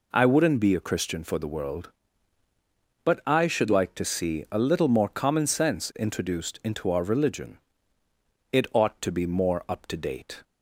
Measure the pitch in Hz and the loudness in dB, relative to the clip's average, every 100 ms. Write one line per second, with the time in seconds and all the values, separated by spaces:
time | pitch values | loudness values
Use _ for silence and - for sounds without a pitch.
0 | _ 113 127 143 165 135 101 87 - 87 | _ 2 4 6 4 4 2 2 0 -4
1 | - 85 80 82 76 78 71 76 - _ | -4 -6 -6 -6 -4 -6 -6 -8 -12 _
2 | _ _ _ _ _ _ _ _ _ _ | _ _ _ _ _ _ _ _ _ _
3 | - 175 - 156 170 - 117 98 92 - | 0 0 2 4 4 2 4 4 2 -4
4 | 92 - 85 78 - 107 131 175 156 113 | -6 -4 -4 -4 -4 -2 0 2 4 4
5 | 104 - 139 156 147 - 160 90 - - | 2 0 0 0 -2 0 -2 -2 -8 -4
6 | 107 - 92 87 - - 110 107 95 87 | -4 -4 -4 -4 -6 -8 -8 -4 -2 -2
7 | 90 117 147 - 60 - _ _ _ _ | 0 0 0 -4 -14 -16 _ _ _ _
8 | _ _ _ _ _ 131 123 117 107 _ | _ _ _ _ _ -2 2 2 2 _
9 | 104 87 87 90 92 87 - 90 - 85 | -4 -2 -2 2 2 0 -4 -8 -6 -6
10 | 76 65 - - _ _ | -6 -8 -12 -20 _ _